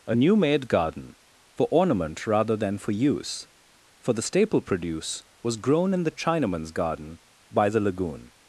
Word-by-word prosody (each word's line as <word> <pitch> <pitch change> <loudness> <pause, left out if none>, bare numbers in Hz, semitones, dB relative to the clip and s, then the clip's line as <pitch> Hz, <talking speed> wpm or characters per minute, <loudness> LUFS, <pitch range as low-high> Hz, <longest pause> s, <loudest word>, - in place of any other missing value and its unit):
A 110 - 0
new 160 - +6
made 150 - +3
garden, 70 -6 -1 0.4
for - - +2
ornament 80 0 +2
rather 110 +1 +2
than 100 -2 -2
for 110 - -4
use, 135 +6 -1 0.5
for - - 0
the 115 - -4
staple 195 - +2
produce 85 -4 -4 0.2
was 115 -1 -2
grown 160 - +2
in 180 -2 0
the 155 - -3
Chinaman's 90 - -1
garden 80 0 -5 0.3
by 105 - +4
the 110 +2 +2
lagoon. 90 -11 -4
105 Hz, 165 wpm, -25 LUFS, -, 0.5 s, new